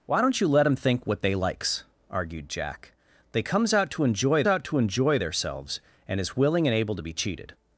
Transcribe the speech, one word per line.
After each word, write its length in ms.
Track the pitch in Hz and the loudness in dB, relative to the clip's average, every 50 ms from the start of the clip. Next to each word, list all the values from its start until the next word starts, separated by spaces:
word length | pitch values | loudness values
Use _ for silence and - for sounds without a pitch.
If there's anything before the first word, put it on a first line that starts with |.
| _ | _
Why 160 | - 139 185 | 0 0 2
don't 200 | 233 269 254 - | 2 2 2 2
you 60 | 208 | 2
let 180 | 160 139 147 147 | 4 6 6 6
'em 100 | 151 135 | 4 2
think 320 | - - 131 123 123 - | 2 2 0 0 2 0
what 160 | 107 104 - | -2 -2 0
they 140 | - 98 98 | 0 0 0
likes?" 480 | 95 92 90 - - - - - - - _ _ _ _ _ | 2 0 -2 -2 -2 -4 -6 -6 -6 -10 _ _ _ _ _
argued 400 | 98 95 90 80 82 80 73 73 | -6 -6 -6 -4 -8 -10 -10 -8
Jack." 440 | - 85 76 71 67 - - - _ _ _ _ _ _ _ _ - | -6 -6 -6 -6 -8 -12 -18 -20 _ _ _ _ _ _ _ _ -4
They 100 | 113 110 | -4 -2
comes 300 | - 180 208 233 208 220 | 0 0 0 2 2 2
out 180 | 208 190 147 | 2 0 0
to 140 | - - 151 | -2 0 0
enjoy 380 | 123 107 98 123 135 156 156 120 | 2 2 2 2 2 2 2 4
out 180 | 110 190 175 - | 2 0 0 -2
to 140 | - 156 139 | -2 0 2
enjoy 400 | 117 101 90 120 131 147 151 | 2 2 2 2 2 2 2
theirselves, 640 | 123 90 80 78 - - 82 69 69 69 71 - - _ _ _ _ _ | 2 0 -2 -4 -4 -4 -4 -6 -8 -10 -10 -12 -12 _ _ _ _ _
and 120 | - 98 98 | -6 -4 -4
is 160 | 90 82 - | -4 -4 0
willing 320 | 123 135 147 165 175 160 | 0 2 2 2 2 2
and 80 | 135 113 | 2 2
able 200 | 110 113 104 107 | 0 0 -2 -4
to 60 | 87 | -6
be 120 | 78 82 80 | -6 -8 -8
cheated." 400 | - - 104 85 71 - - - _ _ _ _ | -6 -6 -6 -6 -8 -12 -18 -20 _ _ _ _